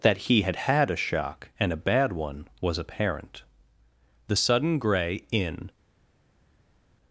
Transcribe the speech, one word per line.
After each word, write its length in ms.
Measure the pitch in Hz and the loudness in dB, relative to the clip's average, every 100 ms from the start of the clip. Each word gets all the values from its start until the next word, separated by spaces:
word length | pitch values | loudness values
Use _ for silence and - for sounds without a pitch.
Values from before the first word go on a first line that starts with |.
That 280 | 113 101 - | 4 2 4
he 120 | 117 | 4
had 160 | 92 | 4
had 360 | 90 - 143 135 | -2 0 2 2
a 60 | 85 | 0
shock, 520 | - 82 71 - - _ | -2 -2 -4 -8 -20 _
and 140 | 98 | -2
a 100 | 80 | 0
bad 300 | 95 117 135 | 0 2 0
one, 340 | 85 76 71 - - | -2 -6 -8 -16 -4
was 180 | 90 82 | -2 -2
apparent. 640 | 82 - 104 71 76 - - _ _ _ _ _ _ _ - | -8 -4 -2 -2 -10 -20 -20 _ _ _ _ _ _ _ -2
The 80 | |
sudden 420 | 104 - 123 156 160 | 0 2 2 2 0
grey 480 | 110 95 85 95 - | 2 2 0 -4 -2
in 400 | 110 87 - 90 _ _ _ _ _ _ _ _ _ _ _ _ _ _ | -2 0 -4 -12 _ _ _ _ _ _ _ _ _ _ _ _ _ _